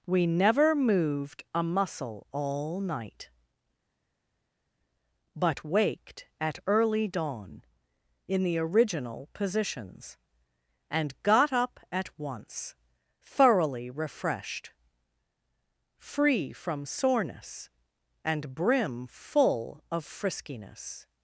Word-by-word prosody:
We 180 -1 +3
never 220 - +5
moved 165 - +1
a 170 - +2
muscle 165 - -2
all 145 +5 -3
night, 150 - -6 2.0
but - - 0
waked 215 - -1 0.2
at 155 -1 -2
early 215 +1 +3
dawn 135 - -5 0.7
in 190 0 +1
the 170 -2 +1
original 160 - +1
positions, 195 - -4 0.7
and 155 -4 -1
got 225 +7 +6
up 245 0 0
at 185 +1 -3
once, 135 -7 -8 0.5
thoroughly 160 - +4
refreshed, 155 +3 -5 1.2
free 285 - +1
from 150 -5 -5
soreness, 235 - -2 0.5
and 150 -4 -2
brim 170 - +1
full 145 - +1
of 170 -2 -3
friskiness. 140 - -7
170 Hz, 90 wpm, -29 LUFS, 145-215 Hz, 2.0 s, got